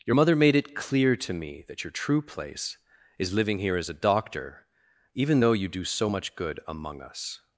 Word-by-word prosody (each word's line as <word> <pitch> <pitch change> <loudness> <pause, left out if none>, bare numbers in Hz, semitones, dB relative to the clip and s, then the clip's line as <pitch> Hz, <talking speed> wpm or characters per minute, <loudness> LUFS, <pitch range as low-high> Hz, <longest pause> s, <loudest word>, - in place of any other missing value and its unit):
Your 115 - +3
mother 155 +5 +7
made 150 -1 +7
it 145 0 +1
clear 130 -2 +2
to 95 - -5
me 80 -4 -9
that - - -8
your - - -10
true 145 +1 0
place 150 - -8 0.4
is 95 0 -3
living 105 -1 +1
here 95 -2 0
as 85 -3 -3
a - - -7
doctor, - - -1 0.5
even 135 +1 +3
though 115 -1 +6
you 95 -4 0
do 90 +1 -7
so 105 -1 0
much 100 -2 -4
good - - -6
among 75 -3 -10
us. - - -9
110 Hz, 205 wpm, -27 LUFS, 90-140 Hz, 0.5 s, mother